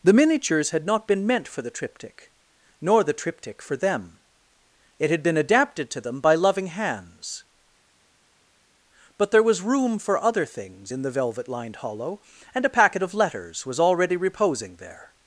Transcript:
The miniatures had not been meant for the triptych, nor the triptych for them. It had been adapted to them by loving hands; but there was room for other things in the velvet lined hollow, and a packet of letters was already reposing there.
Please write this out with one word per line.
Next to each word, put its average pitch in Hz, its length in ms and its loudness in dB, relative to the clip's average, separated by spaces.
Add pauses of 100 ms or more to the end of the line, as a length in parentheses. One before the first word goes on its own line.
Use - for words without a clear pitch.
The 185 100 6
miniatures 240 580 2
had 156 140 -4
not 214 220 -2
been 196 200 0
meant 240 200 -2
for - 140 -10
the 120 80 -10
triptych, - 640 -14 (480)
nor 202 240 4
the 147 100 -2
triptych - 480 -10
for 143 160 -8
them. 123 400 -4 (800)
It 156 140 0
had 165 100 0
been 160 160 0
adapted 165 540 0
to 131 100 -10
them 123 200 -8
by 156 120 6
loving 190 340 2
hands; 147 760 -10 (1700)
but 202 140 0
there 220 120 8
was 208 180 2
room 240 360 0
for - 220 -2
other 214 260 0
things 95 460 -14
in 131 140 -6
the 135 80 -4
velvet 123 360 -2
lined 117 300 -10
hollow, 123 420 -8 (340)
and 254 120 -2
a 269 100 0
packet 202 260 4
of 185 120 -4
letters 117 520 -4
was 131 140 -6
already 180 380 4
reposing 165 580 -2
there. 87 380 -20 (120)